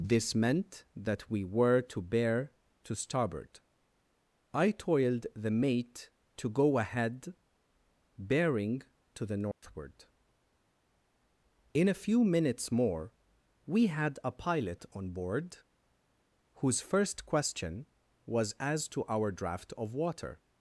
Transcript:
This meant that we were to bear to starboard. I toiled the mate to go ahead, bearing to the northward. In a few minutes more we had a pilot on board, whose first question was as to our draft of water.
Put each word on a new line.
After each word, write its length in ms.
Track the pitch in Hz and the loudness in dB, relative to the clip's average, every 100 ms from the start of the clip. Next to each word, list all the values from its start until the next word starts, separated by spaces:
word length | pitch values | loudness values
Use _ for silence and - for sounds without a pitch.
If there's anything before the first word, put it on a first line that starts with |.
This 300 | 92 117 - | 4 2 4
meant 520 | 113 117 156 202 - - | 2 4 2 -2 -12 -16
that 340 | - 101 101 - | -8 -4 -4 -2
we 140 | 107 | -4
were 380 | 92 107 120 123 | 0 2 6 4
to 200 | 127 - | 2 -8
bear 520 | 90 113 117 117 143 _ _ _ | -2 0 2 0 -2 _ _ _
to 100 | - | -8
starboard. 640 | 107 - 131 107 80 - - _ _ _ _ _ _ _ _ _ | -8 -4 -2 -2 -4 -14 -20 _ _ _ _ _ _ _ _ _
I 180 | 139 190 | 0 0
toiled 560 | 214 - 147 127 123 - | 0 2 4 4 2 -4
the 160 | 110 107 | -6 0
mate 580 | 110 135 123 123 - - _ _ - | 2 4 2 -2 -12 -20 _ _ -6
to 120 | 123 | -2
go 300 | 110 147 131 | 2 4 4
ahead, 540 | 104 120 117 127 180 - _ _ _ _ _ _ _ - | 0 0 -2 -4 -12 -16 _ _ _ _ _ _ _ -14
bearing 680 | 98 139 170 117 104 131 - _ _ | 0 2 4 2 0 -2 -6 _ _
to 100 | - | -10
the 100 | 107 | -4
northward. 720 | 101 104 - - - 69 _ - _ _ _ _ _ _ _ _ _ _ _ _ _ _ _ _ | -2 -4 -6 -14 -14 -14 _ -20 _ _ _ _ _ _ _ _ _ _ _ _ _ _ _ _
In 160 | 147 190 | 2 2
a 100 | 185 | 2
few 240 | - 233 | 2 4
minutes 480 | 220 170 156 117 - | 4 4 2 0 0
more 400 | 120 120 82 80 _ _ _ _ _ | 2 2 0 -6 _ _ _ _ _
we 220 | - 202 226 | 0 2 2
had 320 | 151 151 135 | 2 -2 -2
a 80 | 131 | -6
pilot 540 | - 180 165 98 85 - | -4 -2 0 -2 -6 -10
on 160 | 101 95 | -10 -8
board, 480 | 90 90 117 175 - _ _ _ _ _ _ _ _ _ - | -4 -2 -2 -4 -14 _ _ _ _ _ _ _ _ _ -2
whose 220 | 135 113 | 0 0
first 460 | - 190 202 - | 0 0 0 -4
question 640 | - 151 - - 85 92 143 _ _ _ - | -2 -2 -2 -6 -8 -8 -12 _ _ _ -2
was 260 | 117 107 - | 0 0 -2
as 280 | 139 151 - | -4 -2 -4
to 140 | - - | -6 -2
our 240 | 110 107 | 0 0
draft 420 | 90 92 87 - - | -2 -4 -6 -10 -8
of 160 | 107 | -6
water. 460 | 127 170 - 64 - _ _ | -2 -4 -4 -10 -12 _ _